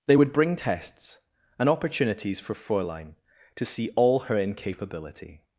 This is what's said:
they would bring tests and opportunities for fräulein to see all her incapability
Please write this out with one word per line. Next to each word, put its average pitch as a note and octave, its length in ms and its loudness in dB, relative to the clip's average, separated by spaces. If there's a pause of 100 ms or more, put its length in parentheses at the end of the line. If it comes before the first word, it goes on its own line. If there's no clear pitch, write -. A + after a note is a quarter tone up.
they C#3+ 100 8
would C#3 160 6
bring D#3 240 2
tests - 680 -4 (360)
and C3 140 4
opportunities A#2 680 -2
for - 140 -8
fräulein E2 640 -6 (400)
to B2+ 100 -4
see - 300 -2
all B2 240 4
her A2+ 180 -2
incapability F2+ 1080 -8 (140)